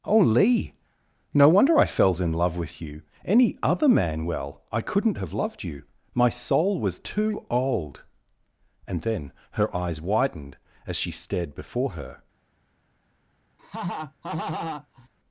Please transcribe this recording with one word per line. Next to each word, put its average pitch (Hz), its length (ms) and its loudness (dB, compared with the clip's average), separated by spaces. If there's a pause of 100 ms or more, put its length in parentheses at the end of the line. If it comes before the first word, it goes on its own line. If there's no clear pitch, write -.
"Oh, 208 140 2
Lee! 180 560 4 (600)
No 143 140 8
wonder 247 300 4
I 104 80 6
fells 92 360 2
in 85 120 2
love 85 240 0
with 85 240 -6
you. 78 220 -10 (200)
Any 208 380 2
other 180 260 2
man 85 360 2
well, 71 380 -4 (100)
I 110 100 -2
couldn't 190 360 -2
have 92 160 -6
loved 165 280 -4
you. 73 220 -8 (300)
My 120 160 2
soul 165 500 -2
was 101 200 -2
too - 500 -4
old." 120 540 -4 (840)
And 90 140 -4
then 90 300 -4 (200)
her - 240 -2
eyes 87 240 -2
widened 85 580 -2 (280)
as 90 100 -6
she - 160 -4
stared 87 420 -6
before 120 380 -6
her. 69 300 -12 (3000)